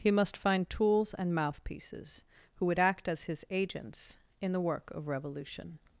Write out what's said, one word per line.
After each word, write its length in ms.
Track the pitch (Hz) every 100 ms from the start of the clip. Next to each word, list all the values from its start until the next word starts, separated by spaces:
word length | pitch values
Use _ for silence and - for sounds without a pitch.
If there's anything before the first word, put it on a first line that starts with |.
He 80 | 214
must 260 | 202 196
find 320 | - 196 190 180
tools 460 | - 214 208 214
and 180 | - 175
mouthpieces 920 | 170 147 - - 147 - - - - _ - _
who 100 | -
would 140 | 180 175
act 280 | 185 190 -
as 180 | 165
his 200 | - 156 -
agents 680 | 190 190 - 110 - - - _ _
in 120 | 190
the 100 | 185
work 280 | 170 151 -
of 180 | - 151
revolution. 680 | 135 143 143 139 - 170 160 _ _